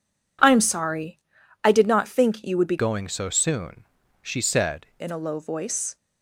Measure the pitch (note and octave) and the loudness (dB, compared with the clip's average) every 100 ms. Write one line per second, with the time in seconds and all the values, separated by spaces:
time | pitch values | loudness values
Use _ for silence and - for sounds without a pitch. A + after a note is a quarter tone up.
0 | _ _ _ - C4+ B3 - E3+ D#3+ D#3+ | _ _ _ 4 6 6 4 -2 -4 -6
1 | D#3 _ _ _ _ _ G#3 A3 G#3 G#3+ | -8 _ _ _ _ _ 4 6 4 2
2 | - - A#3+ G#3+ - F3+ F3 F3 A2+ G#2 | 0 2 2 0 -4 -2 0 0 -2 -2
3 | F#2+ - F#2+ - - C3+ D#2+ - _ _ | -6 -6 -4 -2 -2 -4 -8 -14 _ _
4 | _ _ - C3+ - C3 F2 D2 - _ | _ _ -8 -6 -2 0 -2 -4 -18 _
5 | E3+ E3 D#3+ D#3 D#3 D#3+ G3+ - - - | -10 -8 -6 -8 -8 -8 -6 -6 -8 -12
6 | _ _ | _ _